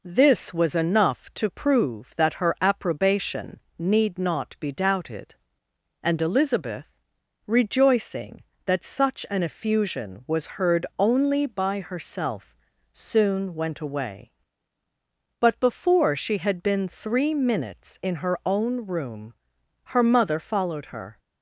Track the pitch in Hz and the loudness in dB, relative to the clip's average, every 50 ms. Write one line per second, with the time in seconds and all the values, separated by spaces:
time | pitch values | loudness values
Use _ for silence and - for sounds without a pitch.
0 | _ 180 175 220 277 302 254 - - - - 165 170 151 135 170 160 165 190 220 | _ 0 4 6 6 6 6 4 0 -6 0 0 0 2 2 0 0 2 4 4
1 | 196 143 123 - - - _ - 233 202 _ - - 285 277 254 185 131 113 104 | 4 4 2 -2 -10 -14 _ -4 -4 -4 _ -2 0 2 4 4 2 0 -2 -8
2 | 110 _ - - 160 156 - - 185 170 - _ - 196 202 _ - 185 160 147 | -12 _ -2 0 0 0 0 0 -2 -2 0 _ 0 0 0 _ -2 -4 -2 2
3 | 190 196 196 202 - - - 123 98 - - - _ _ _ - 165 185 208 220 | 2 2 2 0 -2 -4 -6 -6 -8 -8 -14 -18 _ _ _ -4 0 2 2 2
4 | 220 214 180 - 180 180 170 147 120 _ - _ - 143 135 - 190 196 196 190 | 2 0 -2 -2 -2 -2 0 -2 -4 _ -10 _ -8 -6 -4 -2 0 0 0 -2
5 | - - 117 98 - _ - _ _ _ _ _ _ _ _ _ _ _ _ _ | -4 -8 -10 -12 -12 _ -20 _ _ _ _ _ _ _ _ _ _ _ _ _
6 | - 170 170 156 160 165 190 262 311 269 262 190 123 120 107 120 156 _ _ _ | -2 -2 0 0 0 0 2 2 2 2 0 -2 -2 -4 -8 -8 -10 _ _ _
7 | _ _ _ _ _ _ _ _ _ - 220 247 233 202 - 254 269 269 254 226 | _ _ _ _ _ _ _ _ _ 0 2 2 2 2 2 4 4 4 4 2
8 | - - - 123 110 107 - - - _ _ _ _ - 185 185 - - - - | -2 -6 -8 -10 -10 -10 -14 -18 -20 _ _ _ _ -2 -2 -2 -2 -10 -2 0
9 | 269 262 - - - - 202 190 180 156 - - - 220 214 220 208 185 - 135 | 0 0 0 -8 -8 -4 -2 -2 -2 -2 -4 -6 -2 0 2 2 0 0 -4 -6
10 | 110 98 92 104 123 - 156 160 - - - - 190 175 170 170 165 - _ - | -6 -8 -10 -14 -4 -2 -2 -2 -2 -6 -4 0 2 2 2 2 0 -4 _ 0
11 | 196 220 247 262 277 277 285 285 285 254 _ - 190 190 202 202 180 - 185 165 | 2 2 4 2 2 0 0 0 -2 -2 _ -2 -2 -2 -2 -4 -6 -8 -8 -8
12 | - - - 190 165 139 110 104 _ _ _ _ _ _ _ _ _ _ _ - | -8 -8 -6 -4 -4 -4 -4 -6 _ _ _ _ _ _ _ _ _ _ _ -14
13 | - - - 220 214 202 196 190 196 190 165 156 160 160 151 - 160 143 139 143 | -10 0 2 2 4 4 0 -2 -4 -6 -4 -4 -4 -4 -4 -6 -6 -4 -4 -4
14 | 131 110 95 - 110 _ _ _ _ _ _ _ _ _ _ _ _ _ _ _ | -4 -4 -6 -12 -18 _ _ _ _ _ _ _ _ _ _ _ _ _ _ _
15 | _ _ _ _ _ _ _ _ 240 233 - _ - 247 - - - 349 359 359 | _ _ _ _ _ _ _ _ 2 2 2 _ 0 0 0 0 2 4 4 4
16 | 285 165 143 143 - - 214 180 151 208 190 175 _ 202 202 196 196 180 - - | 4 2 0 0 -2 -4 -4 -2 0 -2 -2 0 _ -2 0 0 -2 -4 -6 -10
17 | - 214 220 254 285 302 311 294 262 247 233 180 123 104 90 _ - - - - | -6 -2 0 0 0 0 0 0 0 0 0 0 -2 -4 -8 _ -16 -16 -14 -6
18 | - 185 180 147 147 180 180 - _ 180 196 208 220 240 254 247 220 190 180 165 | -4 -4 -4 -2 -2 -2 -4 -2 _ -2 0 0 0 -2 -4 -6 -6 -4 -4 -4
19 | 143 123 113 107 107 113 - _ _ _ _ _ _ _ _ _ _ - - 247 | -4 -6 -8 -10 -12 -16 -18 _ _ _ _ _ _ _ _ _ _ 0 2 4
20 | 240 233 240 247 214 160 151 160 - - 220 202 190 175 160 147 135 - - 117 | 4 6 6 4 4 2 0 -4 -2 -2 -2 -2 0 0 -4 -6 -8 -10 -10 -10
21 | 95 101 113 _ _ _ _ _ | -10 -10 -14 _ _ _ _ _